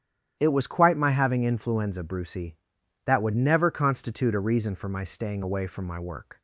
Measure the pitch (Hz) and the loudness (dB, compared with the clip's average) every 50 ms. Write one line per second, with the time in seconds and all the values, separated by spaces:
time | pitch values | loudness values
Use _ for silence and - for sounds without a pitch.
0 | _ _ _ _ _ _ _ _ 143 160 139 139 127 - - - 170 175 175 151 | _ _ _ _ _ _ _ _ 0 2 2 2 -2 -2 2 4 6 6 6 4
1 | 147 143 135 139 139 127 127 123 120 120 120 110 - 120 113 110 107 104 90 90 | 2 2 2 2 2 2 2 2 2 0 0 0 0 -2 0 0 0 -2 -4 -6
2 | 85 80 92 92 87 - - 95 87 85 82 _ _ _ _ _ _ _ _ _ | -6 -4 -4 -4 -4 -4 -6 -6 -6 -8 -10 _ _ _ _ _ _ _ _ _
3 | _ - 131 110 107 110 107 117 127 143 160 160 170 165 - - 147 139 131 - | _ 0 0 2 2 0 0 2 2 4 4 4 4 2 2 2 0 2 2 0
4 | - 120 110 - 135 120 101 104 98 110 117 117 107 110 95 - - 98 98 95 | -4 -6 -4 0 0 2 2 2 0 2 0 2 0 -2 -4 -4 -6 -6 -4 -4
5 | 95 - - - 117 104 104 101 98 92 98 95 95 90 - - 92 87 85 87 | -4 -6 -6 -4 -4 -4 -4 -4 -2 -2 -2 -2 -2 -4 -6 -6 -6 -6 -6 -6
6 | 87 87 80 60 - _ - _ | -6 -8 -8 -10 -12 _ -20 _